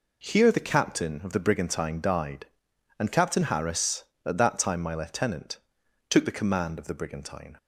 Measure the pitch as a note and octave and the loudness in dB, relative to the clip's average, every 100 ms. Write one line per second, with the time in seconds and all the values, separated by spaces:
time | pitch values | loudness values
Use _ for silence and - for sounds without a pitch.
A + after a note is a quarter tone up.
0 | _ _ - G3+ A#3 A3 - D3+ - - | _ _ 0 6 6 6 2 2 2 -2
1 | E2 D2+ F#2 G2+ F2+ F#2+ F2 - D#2+ D#2+ | -4 -4 -4 0 2 2 0 -2 -2 0
2 | F#2+ F2+ D2 C#2 - _ _ _ _ _ | 0 0 -2 -8 -16 _ _ _ _ _
3 | G#2+ - F3 F#3 D3+ D#2 E2 E2 - - | 0 2 2 2 0 0 -2 -2 -4 -4
4 | - _ - F2 A#2 - - F2 E2+ D#2+ | -12 _ -6 2 2 2 -2 -2 -4 -6
5 | D#2 - B2+ D#2 - - _ _ _ _ | -6 -4 -4 -4 -10 -16 _ _ _ _
6 | _ - - - G#2 F#2+ E2 D#2+ D2+ D#2+ | _ 2 2 -4 0 0 -2 -6 -8 -8
7 | D#2+ C#2 C#2+ D2 C#2+ C#2 | -8 -10 -12 -14 -18 -20